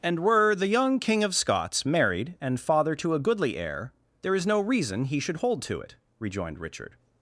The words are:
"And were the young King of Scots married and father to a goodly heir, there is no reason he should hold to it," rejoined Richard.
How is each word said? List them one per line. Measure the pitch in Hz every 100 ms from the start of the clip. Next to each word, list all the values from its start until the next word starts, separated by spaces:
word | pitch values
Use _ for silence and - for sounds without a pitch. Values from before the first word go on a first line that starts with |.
"And | 175 170
were | 185 226 214
the | 202 196
young | 226 262 262
King | - 220
of | 208
Scots | 180 - 98 82 -
married | 131 165 110 90 135 180
and | 135 127
father | - 156 151
to | 156 170
a | 160
goodly | 139 220 143 82
heir, | 82 73 120 _ _ _
there | 185
is | 190 180
no | 214
reason | 202 254 123 95
he | 135 147
should | 156 165
hold | 247 214
to | - 90
it," | - - _ _
rejoined | 107 95 82 76
Richard. | 80 - - - _ _